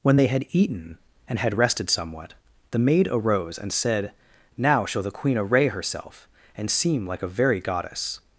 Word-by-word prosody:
When 140 0 +5
they 135 -2 +6
had 135 +1 -1
eaten 85 - 0 0.3
and - - -3
had - - -1
rested - - +2
somewhat, 80 -1 -2 0.4
the 120 - -3
Maid 155 +11 +4
arose 105 -8 -1
and 100 -2 -8
said: 105 -4 0 0.4
"Now 135 -4 +3
shall 100 - -3
the 100 - -5
Queen 135 +4 -1
array 125 +7 +3
herself, 95 -8 -7 0.3
and 105 0 -5
seem 145 - +2
like 90 +1 -7
a 95 - -3
very 120 +3 +1
goddess." 90 -1 -5
110 Hz, 180 wpm, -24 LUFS, 95-135 Hz, 0.4 s, they